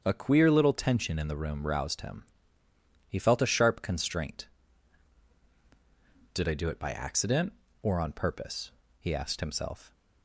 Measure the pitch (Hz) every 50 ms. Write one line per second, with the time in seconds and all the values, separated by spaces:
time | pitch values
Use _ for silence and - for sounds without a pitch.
0 | _ 95 98 - - - 139 151 160 160 151 151 147 143 135 - - 135 127 113
1 | - - 82 78 76 76 76 73 78 78 76 73 73 76 76 71 69 73 - -
2 | - - 50 - - - _ _ _ _ _ _ _ _ _ _ _ _ _ _
3 | _ _ - 95 - 113 120 - 131 113 - - 117 117 113 - - - 92 78
4 | - - - 85 78 - - - - - _ _ _ _ _ _ _ _ _ _
5 | _ _ _ _ _ _ _ _ _ _ _ _ _ _ - _ _ _ _ _
6 | _ _ _ _ - _ _ - 87 80 78 69 82 82 69 - 80 73 - -
7 | 67 69 - - - 104 123 151 180 - - _ _ _ _ _ - 107 92 87
8 | 82 76 - - - 85 - - - - - - - - _ _ _ _ _ _
9 | - 87 78 69 71 - - - - 76 - - - - 85 - - - _ _
10 | _ _ _ _